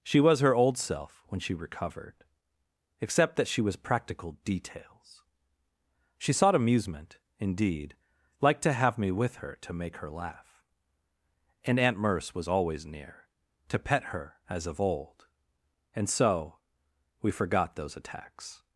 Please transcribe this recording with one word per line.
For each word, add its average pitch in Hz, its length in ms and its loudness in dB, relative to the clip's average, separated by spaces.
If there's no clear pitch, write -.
She - 160 4
was 151 200 6
her 131 160 4
old 123 220 4
self - 500 -8
when 98 120 -6
she - 140 -6
recovered, - 680 -10
except 160 360 2
that 135 120 0
she - 140 -2
was 101 140 0
practical - 580 -4
details. - 800 -8
She - 160 0
sought 190 220 6
amusement, 107 640 0
indeed, 90 580 -2
liked 147 220 4
to 156 100 2
have 123 240 2
me 98 140 0
with 113 260 -2
her 69 240 -12
to - 120 -10
make 85 240 -8
her - 120 -10
laugh, 85 560 -12
and 127 160 2
Aunt 123 200 2
Merce 101 340 0
was 82 140 -6
always 85 380 0
near 76 440 -16
to - 100 -2
pet - 260 0
her 76 320 -10
as 87 180 -6
of 80 120 -6
old, 90 480 -2
and 104 140 -2
so 90 500 0
we 107 100 0
forgot 92 440 0
those 73 220 -10
attacks. - 680 -16